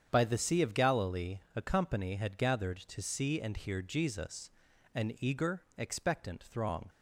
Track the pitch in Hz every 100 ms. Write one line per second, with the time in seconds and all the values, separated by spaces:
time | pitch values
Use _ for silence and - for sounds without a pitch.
0 | _ 120 117 117 - 175 135 104 127 127
1 | 95 90 87 98 - 113 - 190 180 104
2 | 92 98 104 95 123 127 92 90 - -
3 | - - 139 156 113 104 - 95 92 147
4 | 160 104 - - - _ _ _ _ 127
5 | 110 - 123 131 160 185 _ - 117 -
6 | 180 165 - 85 - 117 107 85 98 _